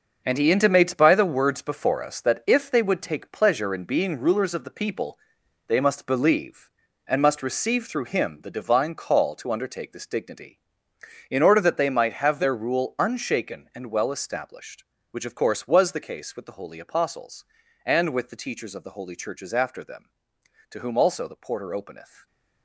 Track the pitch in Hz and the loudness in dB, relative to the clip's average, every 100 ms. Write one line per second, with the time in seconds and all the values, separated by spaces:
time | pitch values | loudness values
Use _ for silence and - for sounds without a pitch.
0 | _ _ - 127 147 190 208 185 175 - | _ _ -4 2 2 4 6 6 4 6
1 | 156 190 190 135 139 139 - 139 - 71 | 6 8 4 2 0 -2 -8 -2 0 0
2 | 58 - - - - 269 - 240 196 185 | -6 -2 0 0 2 2 4 0 2 -2
3 | - 156 - - 214 131 101 92 90 139 | -2 -6 -6 2 2 2 -4 -4 -2 0
4 | 190 135 139 202 190 160 123 - 214 - | 0 0 2 2 0 -4 -8 -6 -6 -4
5 | 73 - _ _ _ _ - 117 139 - | -8 -8 _ _ _ _ -2 2 2 0
6 | - 127 147 117 64 - _ _ _ _ | -2 2 2 2 -2 -18 _ _ _ _
7 | - 139 147 147 131 - 226 240 220 151 | -4 2 2 2 -6 -4 -2 -2 -2 -6
8 | 120 196 104 76 98 87 - 123 156 165 | -4 -2 -2 -6 -10 -8 2 2 2 -8
9 | - 135 78 78 127 110 127 92 78 87 | 2 2 2 -2 -4 -4 -4 -8 -12 -14
10 | - 117 - 82 - _ _ _ _ _ | -6 -6 -6 -16 -18 _ _ _ _ _
11 | - - _ 131 165 208 175 131 139 127 | -20 -20 _ 4 6 6 4 2 0 2
12 | 113 104 143 143 139 120 117 127 127 - | 0 2 0 2 -2 0 -2 -2 -2 -2
13 | 190 240 - 139 113 80 _ 123 123 107 | -2 -2 -2 -2 -2 -14 _ -16 -4 -2
14 | 120 139 - 160 147 - - - _ _ | -2 -4 -8 -8 -10 -16 -18 -20 _ _
15 | _ 120 120 - 127 107 - 170 180 160 | _ -10 -10 0 0 0 4 4 4 -4
16 | - 82 73 - - - 87 80 - 165 | -8 -12 -10 -16 -18 -14 -14 -12 -6 -2
17 | 165 - - - _ _ _ _ - 151 | -2 -6 -16 -20 _ _ _ _ -2 0
18 | 175 127 117 113 135 117 107 92 - 101 | 0 -2 -4 -12 -10 -10 -10 -12 -12 -12
19 | 90 87 - 92 92 117 127 - 73 58 | -12 -10 -12 -12 -4 -2 -2 -4 -14 -18
20 | _ _ _ _ _ _ _ 104 123 117 | _ _ _ _ _ _ _ -10 -4 2
21 | 170 - 80 69 - 110 98 98 101 69 | 2 0 -10 -10 -8 -8 -4 -8 -8 -20
22 | - - _ _ _ _ | -20 -20 _ _ _ _